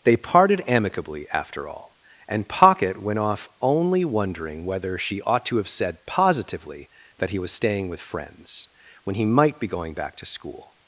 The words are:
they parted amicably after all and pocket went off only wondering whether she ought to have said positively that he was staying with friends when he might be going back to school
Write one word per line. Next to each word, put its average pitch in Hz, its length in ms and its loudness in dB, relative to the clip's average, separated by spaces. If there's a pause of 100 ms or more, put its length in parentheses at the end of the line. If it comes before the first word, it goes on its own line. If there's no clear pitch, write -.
they 117 140 8
parted 185 500 4
amicably 85 600 -2
after 73 380 -6
all - 300 -16 (300)
and 104 220 -4
pocket 185 520 4
went 104 180 -2
off 107 300 -2 (120)
only 170 420 2
wondering 87 640 -4
whether 92 320 -4
she 98 240 -6
ought 120 260 0
to 120 100 0
have 101 100 0
said - 380 -2
positively 107 840 -2 (280)
that 95 120 -2
he 98 100 -4
was 90 120 -2
staying 101 380 0
with 82 100 -8
friends - 680 -10 (340)
when 98 120 -4
he 110 100 0
might 135 340 4
be 113 80 -4
going 85 260 -6
back 76 240 -8
to - 80 -12
school - 500 -8 (120)